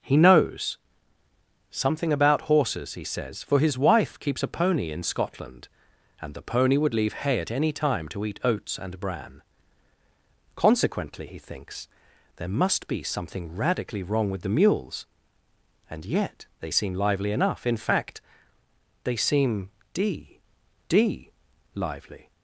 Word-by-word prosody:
He 140 - +2
knows 175 +1 +6 0.9
something 155 +4 -1
about 145 +1 +3
horses, 150 -5 +2
he - - -10
says, 65 0 -6
for 145 - +3
his 150 -2 +2
wife 215 - +4
keeps 140 -2 -3
a - - +1
pony 170 - 0
in 85 +3 -6
Scotland, 65 -6 -5 0.5
and 80 -2 -9
the - - -11
pony 130 +2 +2
would 150 -2 +1
leave 110 -1 0
hay 140 -4 0
at - - -6
any 150 +6 0
time 135 - -1
to 105 0 -5
eat 105 -2 -6
oats 115 -4 -1
and 95 -1 -10
bran; 90 -8 -8 1.1
consequently, - - +1
he - - -14
thinks - - -12 0.5
there 85 - -7
must 185 - +1
be - - -4
something 85 -4 -6
radically 110 - -2
wrong 105 +2 -1
with 95 -2 -5
the - - -4
mules; 65 - +2 0.8
and 80 0 -10
yet - - -3
they - - -8
seem 95 -3 +1
lively 100 +1 0
enough 105 - -1
in 120 -1 +1
fact, - - -1 0.8
they 125 -2 -2
seem 115 -8 +1 0.2
d 195 -2 -4 0.5
d 60 - +2 0.4
lively. - - -8
115 Hz, 145 wpm, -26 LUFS, 95-145 Hz, 1.1 s, knows